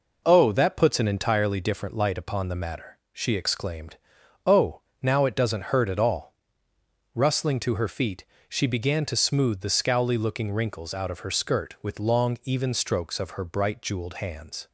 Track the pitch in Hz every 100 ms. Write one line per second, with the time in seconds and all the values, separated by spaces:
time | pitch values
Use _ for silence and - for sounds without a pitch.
0 | _ _ 165 180 123 104 175 - 160 -
1 | 107 98 - 107 104 98 90 101 98 110
2 | 104 90 - 101 92 87 85 80 - -
3 | _ - - 101 - - 95 82 80 -
4 | _ _ _ _ - 196 101 - _ _
5 | 131 139 135 117 120 104 - 131 107 95
6 | 117 82 - _ _ _ _ _ _ _
7 | _ 113 143 - 156 131 - 104 110 -
8 | 123 90 - _ _ - 131 120 127 156
9 | 147 113 - 139 131 101 101 - - 123
10 | 123 120 110 - 107 104 113 - 82 95
11 | 92 87 98 - - 117 80 - 104 -
12 | 107 120 123 120 - 127 131 120 - 98
13 | 85 - 95 - 90 101 101 104 - 98
14 | 87 - 95 78 78 - -